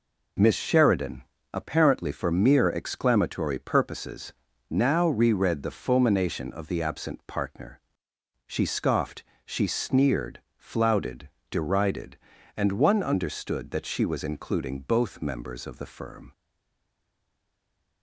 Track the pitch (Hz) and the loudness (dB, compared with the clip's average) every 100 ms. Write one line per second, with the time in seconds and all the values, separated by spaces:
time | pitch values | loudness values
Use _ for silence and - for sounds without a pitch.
0 | _ _ _ - 107 - - 160 143 82 | _ _ _ 4 4 4 2 4 6 4
1 | 65 62 - _ _ 98 - 160 156 131 | -2 -8 -16 _ _ -10 -2 2 4 2
2 | 80 - 87 87 110 143 92 85 - - | -2 -2 0 4 4 4 2 0 -8 -2
3 | 127 113 85 - 78 67 - 139 - 76 | 2 2 2 -2 -4 -4 0 0 0 -8
4 | 65 55 - _ _ _ _ 87 123 160 | -10 -12 -14 _ _ _ _ 0 2 2
5 | 175 110 117 101 92 78 73 - - 127 | 0 2 2 4 2 0 -4 -6 0 2
6 | 123 98 90 - 64 71 78 87 80 76 | 4 2 0 -4 -8 -10 -4 -2 -2 -4
7 | - - - - 71 - 60 62 _ _ | -8 -10 -8 -6 -6 -8 -16 -18 _ _
8 | _ _ _ _ _ - 95 - 139 110 | _ _ _ _ _ -2 -2 0 0 0
9 | 71 - _ _ - - 98 - - 127 | -2 -10 _ _ -12 -4 -2 -2 0 2
10 | 139 87 60 - _ _ - 117 113 107 | 4 2 -2 -12 _ _ -8 0 2 2
11 | 65 62 - _ _ 90 78 98 101 71 | 0 -8 -16 _ _ -2 0 2 2 -2
12 | 55 - _ - - - 101 98 156 214 | -10 -18 _ -20 -16 -2 0 4 4 4
13 | 156 95 82 - - 73 62 78 - - | 0 0 -2 -6 -6 -6 -2 -6 -4 -2
14 | 98 76 73 76 - 92 69 67 67 117 | 0 0 -4 -6 -2 -2 -2 -6 0 0
15 | 120 - 73 62 64 62 - 67 71 - | 0 -4 -6 -6 -8 -8 -10 -10 -12 -10
16 | 58 53 65 _ _ _ _ _ _ _ | -14 -12 -20 _ _ _ _ _ _ _
17 | _ _ _ _ _ _ _ _ _ _ | _ _ _ _ _ _ _ _ _ _